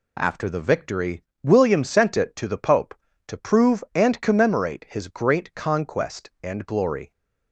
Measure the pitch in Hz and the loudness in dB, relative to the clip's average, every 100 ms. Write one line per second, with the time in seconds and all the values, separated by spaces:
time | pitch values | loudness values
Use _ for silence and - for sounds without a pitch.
0 | _ - 90 - 101 87 80 160 - 95 | _ -4 -4 -2 -6 -4 0 0 0 -6
1 | 90 87 _ _ 131 226 262 180 127 202 | -4 -6 _ _ 4 6 6 2 2 2
2 | 226 - 85 - 104 98 - 131 - - | 2 0 -4 -4 -8 -4 2 0 0 -18
3 | _ _ - 101 - 214 247 226 - 165 | _ _ -16 -14 0 2 4 0 -4 0
4 | 233 240 - 208 226 143 87 73 - 107 | 0 0 0 2 2 0 -4 -8 -10 -10
5 | 92 - 120 160 - - 160 151 151 - | -10 -2 0 0 -4 -8 -4 -4 -4 -6
6 | - - - _ 90 101 104 107 90 69 | -8 -10 -20 _ -10 -10 -6 -4 -4 -6
7 | 65 _ _ _ _ | -10 _ _ _ _